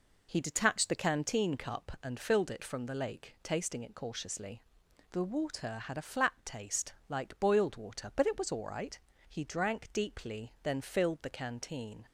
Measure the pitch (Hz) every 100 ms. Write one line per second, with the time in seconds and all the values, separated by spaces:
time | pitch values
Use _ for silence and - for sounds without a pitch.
0 | _ _ - 175 - - 214 - - 165
1 | 180 151 151 226 196 139 - 123 - -
2 | 127 123 - 220 170 - - 131 123 135
3 | 123 - - - - 160 - 127 117 -
4 | 120 113 - - 98 113 _ _ _ -
5 | _ 180 185 269 302 - 120 110 - 139
6 | - 262 262 - - 117 101 - - -
7 | - 139 131 - 196 208 175 - 104 -
8 | 104 - 285 415 381 117 104 104 226 -
9 | _ _ - - 143 165 196 220 - -
10 | 208 - 117 107 117 - 151 135 - 190
11 | 175 160 131 - 127 120 - 151 110 107
12 | 110